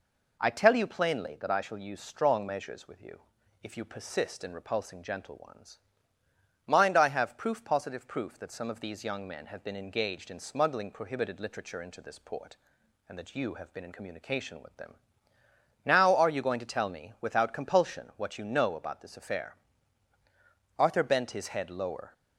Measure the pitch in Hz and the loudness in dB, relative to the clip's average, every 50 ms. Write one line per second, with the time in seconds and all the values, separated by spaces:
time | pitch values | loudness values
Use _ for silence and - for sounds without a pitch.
0 | _ _ _ _ _ _ _ _ - 120 - - - 220 247 247 208 - - - | _ _ _ _ _ _ _ _ 0 2 2 8 8 8 8 8 2 0 0 0
1 | 175 170 156 117 87 78 76 71 - 95 98 98 95 - 113 104 98 101 101 87 | 0 2 2 -2 -4 -8 -8 -8 -2 0 0 0 0 -4 -10 -10 -8 -10 -10 -10
2 | - - - - 156 147 127 107 101 98 98 98 - - - - - - 85 92 | -12 -16 -4 2 4 4 4 4 0 -4 -6 -6 -6 -10 -12 -14 -16 -20 -20 -18
3 | 110 - - - _ _ _ _ _ _ _ _ - - - 117 110 - - 110 | -16 -16 -16 -18 _ _ _ _ _ _ _ _ -18 -12 -10 -10 -10 -10 -10 -14
4 | - - - - - - - - - 90 87 82 _ - 117 107 95 - - 90 | -12 -4 -2 -2 -2 -2 -4 -10 -10 -10 -10 -12 _ -2 -2 -2 -2 -4 -16 -12
5 | 87 107 98 95 92 - 73 - 50 50 50 - - - - _ _ _ _ _ | -8 -6 -6 -6 -8 -12 -16 -16 -18 -20 -20 -20 -20 -20 -20 _ _ _ _ _
6 | _ _ _ _ _ _ _ _ _ _ _ _ _ - 147 170 196 190 175 170 | _ _ _ _ _ _ _ _ _ _ _ _ _ 6 6 8 8 8 8 6
7 | 151 139 143 139 120 107 - - - 226 226 - _ - 151 143 - 143 127 123 | 6 6 6 2 0 0 -2 -4 -4 -4 -4 -4 _ 2 2 2 2 -2 -10 -10
8 | - - - - 107 87 - - 104 92 - - 120 113 113 110 - 107 104 95 | -10 -6 -4 -4 -4 -4 -6 -12 -14 -12 -8 -6 -6 -6 -6 -6 -6 -8 -8 -6
9 | - 110 101 101 98 95 85 73 78 - 104 95 _ 104 98 98 98 98 90 113 | -6 -6 -6 -4 -6 -8 -10 -12 -12 -12 -14 -10 _ -8 -6 -6 -8 -2 0 0
10 | 110 101 92 85 - - 95 85 - - - 135 151 156 139 113 104 95 - - | 0 0 -2 -8 -10 -12 -12 -12 -12 -8 2 2 2 2 2 -2 -6 -6 -8 -10
11 | 110 95 131 123 113 98 92 87 101 104 - 107 - - - 90 85 90 - - | -8 -8 -2 -2 -2 -2 -2 -6 -8 -6 -6 -8 -10 -8 -8 -8 -8 -10 -12 -14
12 | 76 73 - - _ - 85 - - - - _ _ _ _ _ _ _ _ _ | -16 -16 -18 -18 _ -10 -10 -10 -10 -14 -20 _ _ _ _ _ _ _ _ _
13 | _ - 95 87 87 - - 135 139 110 82 - 87 - _ 95 90 87 87 - | _ -14 -14 -12 -12 -10 -6 -4 -4 -4 -4 -8 -12 -12 _ -12 -12 -12 -12 -12
14 | 104 90 82 85 - - 135 135 - - 87 76 - - _ - - 50 50 _ | -12 -12 -12 -14 -6 -4 -4 -4 -4 -8 -14 -16 -18 -20 _ -16 -16 -16 -16 _
15 | _ _ _ _ _ _ _ _ _ _ _ _ _ _ _ _ _ 131 156 185 | _ _ _ _ _ _ _ _ _ _ _ _ _ _ _ _ _ 4 6 8
16 | 190 185 185 135 165 165 151 139 127 131 123 117 123 - - 127 110 98 90 78 | 8 8 8 8 6 4 4 2 2 2 0 0 -2 -4 0 0 0 0 -2 -8
17 | 76 95 113 _ - 110 - 113 113 113 - - 139 - - 185 165 - - - | -12 -16 -12 _ -6 2 4 4 4 4 0 -8 -4 4 6 6 6 6 -2 -12
18 | - - - - 104 95 - - 104 104 120 147 127 101 82 78 - 76 71 _ | -14 -14 -6 -6 -6 -6 -6 -8 -8 -2 2 2 2 2 0 -4 -6 -8 -8 _
19 | - - - - - - 104 85 - - - _ _ _ _ _ _ _ _ _ | -12 -18 -18 -18 -6 -4 -4 -4 -4 -8 -14 _ _ _ _ _ _ _ _ _
20 | _ _ _ _ _ _ _ _ _ _ _ _ _ _ _ - 139 165 - 175 | _ _ _ _ _ _ _ _ _ _ _ _ _ _ _ 4 4 4 6 2
21 | 151 127 139 127 123 113 - 104 - - - 107 90 80 90 90 95 90 78 - | 4 4 2 2 2 -2 -6 -8 -8 -4 -4 -4 -4 -4 -4 -4 -4 -4 -4 -6
22 | - - _ _ _ _ _ | -10 -16 _ _ _ _ _